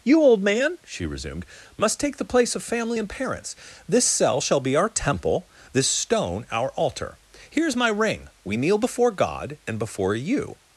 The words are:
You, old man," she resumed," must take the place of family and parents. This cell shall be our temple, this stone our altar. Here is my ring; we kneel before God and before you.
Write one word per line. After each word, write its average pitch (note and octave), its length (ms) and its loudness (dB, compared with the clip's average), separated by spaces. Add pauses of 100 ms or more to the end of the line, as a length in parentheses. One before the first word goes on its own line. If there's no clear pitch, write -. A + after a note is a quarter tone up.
You, D4 160 6
old A#3+ 240 8
man," B3 400 0
she - 220 -8
resumed," D2 400 -8 (320)
must - 220 0
take C#4+ 180 -2
the - 160 -6
place B3 220 2
of - 80 -6
family A#3 360 -4
and A3 120 -4
parents. - 460 -8 (320)
This A#3 180 4
cell C3 340 2
shall C#3+ 220 0
be C3 160 0
our F#3+ 140 2
temple, A2 600 -2 (220)
this C3+ 160 2
stone A#2+ 640 -2
our A#2 220 -2
altar. - 440 -4 (320)
Here D#4+ 160 0
is B3+ 100 -2
my A#3+ 140 2
ring; G3+ 400 -2 (140)
we F#3 140 -4
kneel F3 200 2
before A#3+ 320 0
God G#2+ 560 -4
and A2 140 -6
before G2+ 340 -2
you. D3+ 440 -4 (180)